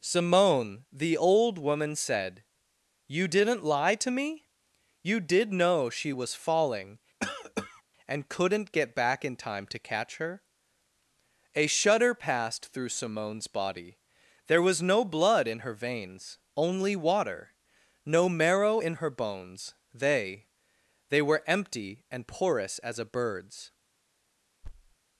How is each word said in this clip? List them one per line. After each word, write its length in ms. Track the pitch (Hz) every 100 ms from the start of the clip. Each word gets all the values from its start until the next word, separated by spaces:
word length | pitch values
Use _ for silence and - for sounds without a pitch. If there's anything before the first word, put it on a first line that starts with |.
"Simone," 800 | - 175 175 180 202 139 110 101 -
the 240 | 139 165
old 440 | 160 175 208 233 185
woman 360 | 143 147 151
said. 480 | 151 - 113 95 95 _ _ _ _ _ _ -
"You 200 | 147 185
didn't 360 | 185 208 233
lie 300 | 151 143 165
to 160 | 220 254
me? 380 | 247 285 320 _ _ _ _ _ _
You 160 | 170 220
did 340 | 156 180 233
know 380 | 190 175 175 123
she 200 | - 151
was 240 | 131 123
falling, 680 | - - 160 151 107 95 107 _ _ - 571 - - - - _ _ -
and 220 | 143 139
couldn't 420 | - 180 208 196
get 240 | 165 123
back 280 | - 120 135
in 140 | 143 120
time 300 | 120 101 101
to 120 | 113
catch 380 | - 107 113 -
her?" 260 | 165 190 _ _ _ _ _ _ _ _ _ _ _ 151
A 100 | 151
shudder 480 | - 202 220 247
passed 520 | 233 - 127 113 - -
through 240 | 135 123
Simone's 580 | - 120 107 107 110 -
body. 500 | 107 98 90 87 _ _ _ _ _ -
There 160 | 165
was 180 | 180 165
no 240 | 180 208
blood 440 | 226 156 185 220 117
in 120 | 110
her 140 | 127
veins, 640 | 104 120 120 92 95 - - _ -
only 380 | 165 190 196
water; 640 | 196 156 202 127 85 - _ _ _ _ _ -
no 220 | 160 180
marrow 520 | 165 160 196 208 220
in 180 | 165 165
her 140 | 160
bones, 680 | 127 110 95 92 92 - _ _
they 540 | 117 139 139 98 98 _ _ _ _ _ _ _
they 140 | 143
were 200 | 147 151 -
empty, 580 | 190 190 117 98 110 _
and 160 | 127 117
porous 520 | - 185 127 98 -
as 200 | 120 110
a 60 | 110
bird's. 680 | 123 120 95 95 - - _ _ _ _ _ _ _ _ _ - - _ _ _